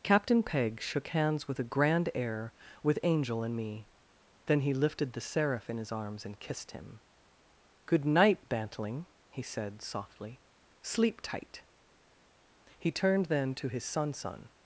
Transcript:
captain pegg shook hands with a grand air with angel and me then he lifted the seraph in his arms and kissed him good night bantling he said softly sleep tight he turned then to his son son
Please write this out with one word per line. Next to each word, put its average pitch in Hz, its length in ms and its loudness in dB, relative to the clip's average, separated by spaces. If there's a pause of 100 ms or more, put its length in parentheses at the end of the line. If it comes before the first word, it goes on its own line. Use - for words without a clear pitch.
captain 208 380 6
pegg 117 400 0
shook - 280 -4
hands 156 380 2
with 135 120 -4
a 120 100 -4
grand 160 460 4
air 113 380 -4 (280)
with 147 220 2
angel 131 400 2
and 117 120 -2
me 110 320 -6 (600)
then 147 140 4
he 139 120 2
lifted 135 400 0
the 127 80 -6
seraph 143 480 -2
in 113 80 -4
his 110 140 -6
arms 104 340 -6
and 104 140 -10
kissed - 320 -8
him - 300 -14 (840)
good 151 200 2
night 175 440 4
bantling 113 560 -4 (240)
he 127 140 -8
said 107 400 -8
softly 107 580 -10 (400)
sleep - 400 0
tight - 420 -10 (1160)
he 170 120 0
turned 190 360 2
then 139 280 0
to 139 120 -6
his 123 160 -4
son 151 300 -2
son - 360 -10 (160)